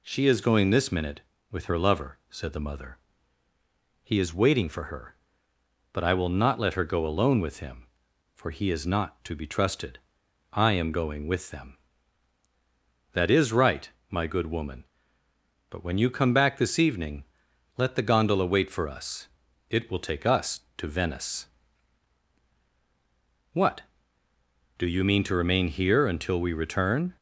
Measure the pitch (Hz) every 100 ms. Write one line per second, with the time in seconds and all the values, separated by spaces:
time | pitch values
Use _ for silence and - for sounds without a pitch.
0 | - - 139 117 120 110 95 117 - 87
1 | 73 73 _ _ _ 87 - 85 98 82
2 | 67 - _ - 78 80 73 69 65 -
3 | _ _ _ _ _ _ _ _ _ _
4 | _ 104 87 82 123 139 82 - 78 69
5 | 62 _ _ _ _ _ _ _ _ -
6 | 85 92 90 92 120 117 101 90 80 87
7 | 80 78 127 123 78 - 71 64 - _
8 | _ _ _ _ 82 76 98 80 78 101
9 | 95 _ - 82 78 - 95 - 65 -
10 | _ _ _ _ _ 104 110 95 82 85
11 | 80 73 76 90 - 71 67 - _ _
12 | _ _ _ _ _ _ _ _ _ _
13 | _ 90 87 143 120 113 127 73 - _
14 | _ 87 82 90 80 82 73 64 - _
15 | _ _ _ _ _ _ _ 87 87 92
16 | 123 - 127 123 139 - 120 - 160 101
17 | 78 73 - _ _ _ _ - 127 -
18 | 110 110 107 98 90 98 90 - 76 67
19 | - - - _ _ _ _ 113 - 92
20 | - 78 113 131 - - _ - 80 80
21 | 85 76 - - - _ _ _ _ _
22 | _ _ _ _ _ _ _ _ _ _
23 | _ _ _ _ _ 170 185 - - _
24 | _ _ _ _ _ _ _ - 90 90
25 | 95 101 95 90 87 92 90 80 92 120
26 | 131 82 - 90 87 80 80 - 92 127
27 | 180 -